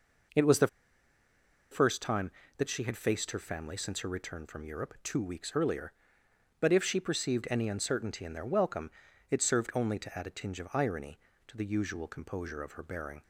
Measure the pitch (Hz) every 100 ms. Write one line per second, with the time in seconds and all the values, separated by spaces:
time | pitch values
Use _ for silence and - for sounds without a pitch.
0 | _ _ _ 151 147 139 139 _ _ _
1 | _ _ _ _ _ _ _ - 131 -
2 | - 107 95 - - - 139 - 120 117
3 | - 107 - 98 - 82 78 87 - 95
4 | 98 92 - 85 78 80 78 76 120 -
5 | - 147 92 87 - 151 151 73 76 _
6 | _ _ _ _ _ _ 160 185 - 185
7 | 180 156 - 123 - 120 110 101 - 123
8 | 107 - 85 80 101 196 180 - 78 -
9 | - _ _ 131 - 123 113 123 113 104
10 | - 98 90 - 104 90 87 135 131 82
11 | 71 73 _ _ - 110 104 107 95 92
12 | 80 - 80 95 85 76 73 - 85 90
13 | 73 73